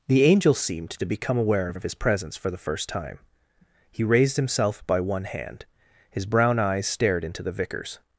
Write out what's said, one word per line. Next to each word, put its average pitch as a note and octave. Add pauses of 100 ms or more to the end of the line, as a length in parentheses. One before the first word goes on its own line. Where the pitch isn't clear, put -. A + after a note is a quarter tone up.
The C3
Angel E3+
seemed E2
to -
become G#2+
aware G#2
of F2+
of F#2
his F2
presence F#2+
for F#2+
the F2+
first -
time. D#2 (720)
He -
raised A#2+
himself B2+
by F#2
one F#2+
hand, - (460)
his F#2+
brown A#2
eyes G2
stared F2+
into E2+
the F2+
Vicar's. - (200)